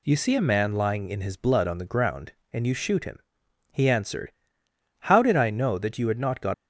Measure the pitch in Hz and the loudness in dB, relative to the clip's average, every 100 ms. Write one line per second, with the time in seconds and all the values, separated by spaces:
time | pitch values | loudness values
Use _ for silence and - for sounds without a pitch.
0 | - 147 - 262 156 101 104 104 104 104 | 0 0 2 0 2 2 2 0 0 -2
1 | 95 101 95 95 123 127 87 87 90 120 | -4 -6 -6 -2 2 2 2 -4 -4 0
2 | 117 67 71 _ _ 113 120 127 - 202 | 0 -2 -14 _ _ -4 -2 -2 -2 -2
3 | - - _ _ _ _ _ - 135 117 | -4 -14 _ _ _ _ _ 0 2 2
4 | 101 - - _ _ _ _ _ _ _ | -2 -8 -10 _ _ _ _ _ _ _
5 | - 202 247 170 117 107 131 92 107 117 | 4 4 6 2 2 0 0 0 -4 -2
6 | 117 113 131 127 98 92 | -2 0 -2 -4 -4 -6